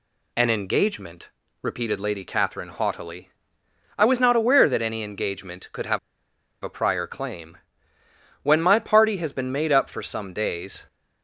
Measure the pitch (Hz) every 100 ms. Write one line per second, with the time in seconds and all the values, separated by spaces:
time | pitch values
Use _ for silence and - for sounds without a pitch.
0 | _ _ _ - 120 110 95 123 208 -
1 | 92 87 - _ _ _ 123 - 117 101
2 | 104 101 95 110 98 - 87 - 107 95
3 | 85 87 - _ _ _ _ _ _ -
4 | 226 254 247 240 226 277 170 120 113 113
5 | 104 101 104 98 92 90 - - 107 107
6 | _ _ _ _ _ _ 95 - 107 92
7 | 87 - 135 90 82 85 _ _ _ _
8 | _ _ _ _ 139 156 170 220 226 214
9 | 220 196 160 - 127 135 156 139 - 113
10 | - 113 98 92 107 87 95 - - _
11 | _ _